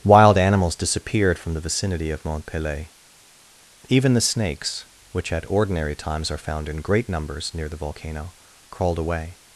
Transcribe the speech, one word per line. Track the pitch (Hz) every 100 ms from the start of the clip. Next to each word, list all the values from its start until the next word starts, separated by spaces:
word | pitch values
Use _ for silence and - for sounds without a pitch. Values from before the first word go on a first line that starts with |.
Wild | 101 104 107
animals | 95 95 101 87
disappeared | - 87 - - 110 95 82
from | -
the | 80
vicinity | 78 - 101 85 80
of | 76
Mont | 80 78 -
Pelee. | 82 78 73 78 - - - - - - - - - -
Even | 131 131
the | 120
snakes, | - - 98 71 - - - - -
which | 90 -
at | 82 -
ordinary | 98 104 87 76
times | 73 - 78 78
are | 76
found | - 78 76
in | 78
great | 76 104 117
numbers | 82 76 73 -
near | 85 76
the | 78
volcano, | 73 73 80 78 82 - - - -
crawled | - 90 82
away. | 82 82 80 90 -